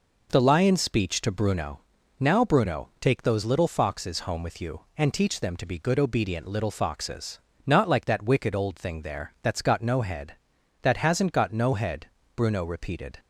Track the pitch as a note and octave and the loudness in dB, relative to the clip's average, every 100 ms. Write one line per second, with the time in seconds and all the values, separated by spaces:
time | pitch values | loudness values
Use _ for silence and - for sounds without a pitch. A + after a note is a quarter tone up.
0 | _ _ _ C#3+ B2+ D#3 G3 F#3 - A#2 | _ _ _ 4 6 6 6 4 2 0
1 | F#2+ - A#2+ F#2+ G2+ F#2 D2 C#2+ _ _ | 0 -2 -2 0 0 0 -4 -10 _ _
2 | _ _ C3+ G3+ B3 C#3+ G2 D2+ A#1+ _ | _ _ 2 4 4 4 2 -2 -8 _
3 | C#3 A#2+ - A2 A2 C#3+ E3+ - A2 - | 0 2 0 0 0 0 2 2 0 -2
4 | F#2+ E2+ - E2+ E2+ - E2+ - _ - | -8 -8 -6 -6 -6 -8 -10 -10 _ -2
5 | D3+ - G3 - F#2+ F2+ F2 F2 - B2+ | -2 0 -2 -2 -6 -6 -8 -6 -2 0
6 | C#3 A#2 G2 E2+ D#2+ G#2 G#2+ - F2+ D2+ | 0 0 -2 -4 -4 -4 -4 -2 -4 -4
7 | - - - - _ _ - D#3 G#3 C3 | -10 -10 -12 -16 _ _ 2 2 4 0
8 | - G#2+ G#2 C3+ A2+ F#2+ G2 F2+ F#2 D#2+ | 2 -2 2 2 2 -2 -4 -6 -8 -8
9 | D#2 C#2+ D2 _ A#2 - - A2 A#2 C3 | -8 -10 -10 _ -4 0 0 2 2 0
10 | G2+ D#2+ D2 - _ _ _ _ C3 A#2+ | -2 -6 -10 -18 _ _ _ _ 0 2
11 | D#3+ F3 F#3+ C#3 G2 A2 B2 G2+ F#2+ C#2+ | 0 0 0 0 0 0 0 0 -2 -6
12 | - _ _ - A2+ G2+ E2+ E2+ - E2 | -12 _ _ -2 0 0 -2 -6 -6 -8
13 | C#2+ - | -10 -14